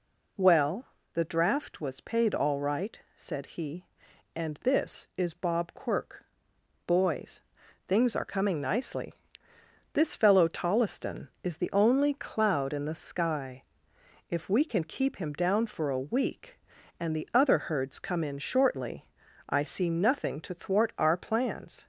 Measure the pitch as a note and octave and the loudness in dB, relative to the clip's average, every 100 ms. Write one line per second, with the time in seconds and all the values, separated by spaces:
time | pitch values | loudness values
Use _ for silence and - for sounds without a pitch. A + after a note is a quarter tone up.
0 | _ _ _ - F#3 E3 C#3+ G3 - _ | _ _ _ 2 6 6 4 -2 -10 _
1 | _ - E3 E3 F3 C#4 - - C#3+ C3 | _ -4 -2 2 2 0 -4 -6 -6 -6
2 | - A#3 A#3 - D3 C#3+ C#3+ D3 G3+ - | -4 0 2 2 0 0 -2 -2 -4 -8
3 | _ - - C#3+ C#3+ - D3+ E3+ _ _ | _ -18 -6 -6 -6 -6 -6 -6 _ _
4 | - - _ - D#3+ D3+ B3 B3 - - | -20 -20 _ -4 -4 0 2 2 0 -12
5 | - - F3+ - F3 E3+ E3+ - - G3 | -12 -4 -4 -2 -2 0 -2 -6 -2 -2
6 | - - _ _ _ _ _ _ - F3 | -4 -20 _ _ _ _ _ _ 0 2
7 | F#3 C#3+ - - _ _ - _ - G#3+ | 2 -2 -6 -16 _ _ -20 _ 0 2
8 | B3+ - - G3 G3+ D#3+ C3+ G3 - C3 | 2 0 -4 -2 0 0 0 -2 -2 -6
9 | - - _ - _ - _ _ _ - | -6 -14 _ -20 _ -20 _ _ _ 0
10 | D#4 - G#3+ F#3+ E3 - F3 G#3+ A3 - | 0 4 6 8 4 2 0 2 0 -2
11 | G2+ F#2 C#3 _ F3 D#3+ - G3+ G#3+ C4+ | -6 -6 -12 _ -6 -4 -2 2 4 4
12 | C#4+ C#4 - - G#3+ D#3 C3+ C#3+ C#3+ D#3+ | 0 -2 -6 0 2 2 0 -2 -4 -6
13 | - - E3+ D3+ C3 B2+ _ _ _ _ | -6 -2 -2 -2 -6 -12 _ _ _ _
14 | _ - _ E3+ - G#3+ D4+ G3 D3+ - | _ -20 _ -6 0 0 2 0 -2 -2
15 | C4+ - D#3 D3 F3+ G#3 A3+ - D3 C3 | -2 -2 -8 0 2 2 0 -2 -2 -2
16 | C#3+ B3 A3+ - - - _ - - _ | -2 0 -2 -4 -20 -20 _ -20 -20 _
17 | E3+ D#3 - B3 - D#3 - D3+ C3+ - | -4 -2 0 2 4 2 0 -4 -4 -6
18 | - F3 D3+ C#3 - C4 C4+ C3 B2 - | -4 -2 -2 -4 -2 2 2 0 -6 -8
19 | _ _ _ - - C#3+ D3+ - F3 E3 | _ _ _ -20 -4 -2 -2 -2 0 2
20 | G3+ C#4 C#3+ C3+ - F3 - G3 A3+ - | 2 0 -4 -6 -8 -12 0 2 2 0
21 | D#3 F3 - A3 B3+ - - - | 0 0 -2 -2 0 -4 -12 -16